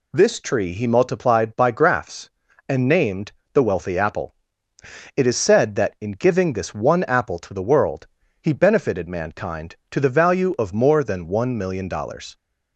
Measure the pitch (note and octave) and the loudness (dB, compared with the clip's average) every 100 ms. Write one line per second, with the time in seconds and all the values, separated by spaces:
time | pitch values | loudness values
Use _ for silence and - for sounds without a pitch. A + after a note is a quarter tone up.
0 | _ C#3 A3+ - - B2+ F2+ F2+ A#2+ A#2 | _ 2 2 2 -4 -2 -2 -4 2 2
1 | B2 A2 C3 A2+ A2 - B2 A2+ E3 G2+ | 2 0 2 2 0 0 0 4 2 2
2 | - - - _ _ _ - C3 B2+ F3+ | -6 -18 -20 _ _ _ -4 0 2 2
3 | B2 F#2+ G2+ _ _ D3 A2+ F#2 - F2 | 0 -4 -10 _ _ 0 2 0 -2 -2
4 | G#2 - C2+ _ _ _ _ _ - - | -2 -2 -10 _ _ _ _ _ -20 -20
5 | - - B2 A#2 - G#3 A2+ G#2 G2+ _ | -8 0 0 2 2 4 2 0 -2 _
6 | G#2+ G2 F3+ F3+ F3 G#2+ E2+ G#2+ A#2+ F3 | -10 0 0 2 -2 -4 -8 -2 0 0
7 | - B2+ A#2 F2 - G2 F#2 D3 F#2 C#2 | 2 -2 -2 -8 -8 -8 0 2 2 -4
8 | - _ _ _ - C#3+ F3+ G#3+ - F2+ | -16 _ _ _ -4 2 2 2 -2 -6
9 | E2+ F2 D#2+ - F#2 D#2+ E2 - _ D#3 | -6 -8 -8 -8 -10 -8 -12 -18 _ -2
10 | C#3 C3 F3 F#3 F#3 - G#2 G#2 C3 D3+ | 2 2 2 2 -2 -2 -4 0 2 2
11 | C#3 F#2 E2 G#2 B2+ A#2+ F#2 F#2+ F#2+ E2 | 0 -6 -4 -2 -2 -4 -4 -6 -6 -6
12 | B1+ - - - _ _ _ | -8 -12 -16 -20 _ _ _